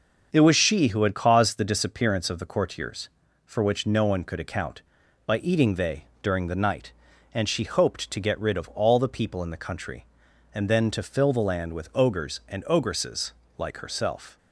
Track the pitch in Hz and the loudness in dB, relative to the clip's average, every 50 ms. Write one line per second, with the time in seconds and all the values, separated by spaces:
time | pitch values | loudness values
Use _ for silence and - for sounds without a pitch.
0 | _ _ _ _ _ _ - 156 151 160 151 - - - 214 202 151 120 98 110 | _ _ _ _ _ _ 6 8 8 8 8 6 4 4 4 4 2 2 2 2
1 | 107 107 101 - - 120 117 117 117 - - - 107 101 104 - 110 101 _ - | 2 2 0 2 4 6 8 8 6 4 2 -2 -2 -2 0 -2 -2 -4 _ -2
2 | 123 110 98 92 - - 90 85 92 - - 113 95 - - - 71 57 - - | 0 0 0 0 -2 -4 -6 -8 -8 -6 -4 -4 -4 -4 -6 -10 -10 -10 -10 -12
3 | - - _ _ _ _ _ _ _ _ - 120 107 101 101 - - 107 104 107 | -16 -16 _ _ _ _ _ _ _ _ -2 0 0 0 0 0 -2 0 2 2
4 | 107 104 98 92 85 - 92 82 80 - - 110 87 64 - - _ _ _ _ | 2 2 0 -2 -4 -6 -8 -8 -8 -6 -4 -4 -4 -4 -8 -14 _ _ _ _
5 | _ _ _ _ _ - 110 113 - 175 185 160 135 107 95 85 90 82 73 69 | _ _ _ _ _ -2 -2 -2 0 -2 2 4 4 2 2 0 -2 -4 -4 -8
6 | - _ _ _ - 104 95 95 90 85 87 92 104 101 87 65 - - - _ | -14 _ _ _ -2 -2 0 0 -2 -2 -2 0 0 0 -2 -4 -10 -20 -20 _
7 | _ _ _ _ _ _ - 113 110 - - - 113 - - - 180 131 - - | _ _ _ _ _ _ -6 -4 -4 -2 -4 -6 -6 -2 2 2 2 2 0 -4
8 | - - - 110 92 104 101 82 107 107 98 90 82 - - - 104 113 120 123 | -12 -8 -8 -4 -2 -4 -4 -2 -2 -2 -2 -2 -6 -8 -6 0 4 4 4 4
9 | 131 123 - - 117 101 - 90 87 85 82 - - - 92 - - - 65 62 | 2 -2 -4 -6 -6 -6 -4 -8 -8 -8 -10 -10 -10 -10 -10 -10 -10 -12 -14 -14
10 | - _ _ _ _ _ _ _ _ _ - 107 101 98 110 113 113 110 - 113 | -18 _ _ _ _ _ _ _ _ _ -6 -4 0 2 2 2 2 0 -2 -4
11 | 101 - - 135 139 143 131 120 107 98 90 87 82 82 82 82 78 - - 131 | -8 -4 -2 0 2 2 2 0 0 0 -2 -4 -4 -6 -8 -10 -10 -6 0 2
12 | 127 127 95 85 76 - - - _ - - 98 - - 165 170 127 104 85 - | 2 2 2 -2 -6 -6 -10 -12 _ -10 -10 -10 -2 0 0 0 0 -2 -4 -4
13 | - 64 - - - - _ _ _ _ _ - 85 76 - - - - - - | -6 -6 -6 -8 -8 -8 _ _ _ _ _ -8 -8 -8 -8 -12 -14 -12 -6 -4
14 | 117 90 65 - - - - _ _ _ | -4 -4 -4 -6 -16 -20 -20 _ _ _